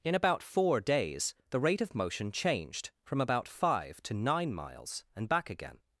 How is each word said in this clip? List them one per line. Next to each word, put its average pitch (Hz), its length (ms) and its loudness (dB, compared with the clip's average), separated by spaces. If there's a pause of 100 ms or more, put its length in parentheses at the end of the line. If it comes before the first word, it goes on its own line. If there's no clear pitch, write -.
In 165 120 2
about 180 260 4
four 175 400 2
days 95 540 0 (160)
the 131 80 0
rate 170 220 2
of 202 120 -2
motion 101 380 -2
changed 95 580 -2 (140)
from 139 180 0
about 123 260 0
five 135 540 0
to - 140 -4
nine 143 360 0
miles - 540 -8 (100)
and 110 140 -6
back 165 220 0
again. 62 300 -12 (200)